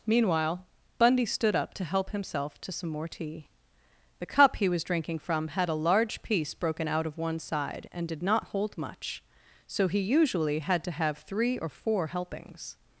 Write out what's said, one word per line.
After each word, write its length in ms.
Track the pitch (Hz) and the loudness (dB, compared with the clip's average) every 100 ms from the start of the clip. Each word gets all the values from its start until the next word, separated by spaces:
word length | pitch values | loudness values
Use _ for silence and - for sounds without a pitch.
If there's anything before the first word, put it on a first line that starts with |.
Meanwhile, 600 | - 233 220 160 156 180 - _ _ _ | 4 4 4 2 0 -2 -8 _ _ _
Bundy 280 | 233 254 | 6 6
stood 300 | 233 - 220 | 0 2 2
up 180 | 170 147 | 2 -2
to 80 | - | -6
help 280 | 165 190 190 | 0 0 0
himself 480 | 202 196 147 147 - | -4 -4 -4 -4 -8
to 100 | - | -10
some 180 | - 170 | -6 -4
more 180 | 151 160 | -4 -6
tea. 400 | - 156 156 - _ _ _ _ _ _ _ | -8 -8 -8 -16 _ _ _ _ _ _ _
The 60 | |
cup 320 | - - 277 - | -4 6 6 6
he 120 | 190 | 0
was 140 | 175 | 0
drinking 360 | - 170 156 165 | 0 -2 -2 -6
from 300 | - 160 156 | -2 -2 -2
had 200 | 160 180 | -2 -2
a 40 | |
large 480 | 156 160 202 226 - | 0 4 4 2 -6
piece 320 | - 202 151 | -2 -2 -2
broken 340 | - 165 156 160 | -2 -2 0 0
out 200 | 156 160 | 0 -2
of 100 | 151 | -2
one 220 | 165 165 | -4 -4
side 500 | - 156 139 - - | -4 -4 -4 -8 -10
and 160 | - 170 | -6 -4
did 140 | 156 | -2
not 280 | 180 220 - | 2 0 0
hold 280 | 196 208 - | -2 -2 -4
much, 460 | 139 - - - _ _ - - | -8 -8 -10 -10 _ _ -20 -20
so 220 | - - 185 | -8 0 2
he 120 | 202 | 2
usually 600 | 190 294 320 175 156 151 | 2 4 4 2 0 0
had 240 | 147 175 | 0 -2
to 80 | 180 | -2
have 260 | 147 156 147 | -2 -2 -2
three 400 | - 196 240 254 | -6 -2 0 0
or 120 | 160 | -4
four 380 | - - 214 160 | -4 -2 0 0
helpings. 680 | 180 180 - - - - - _ _ | -4 -6 -10 -12 -14 -14 -16 _ _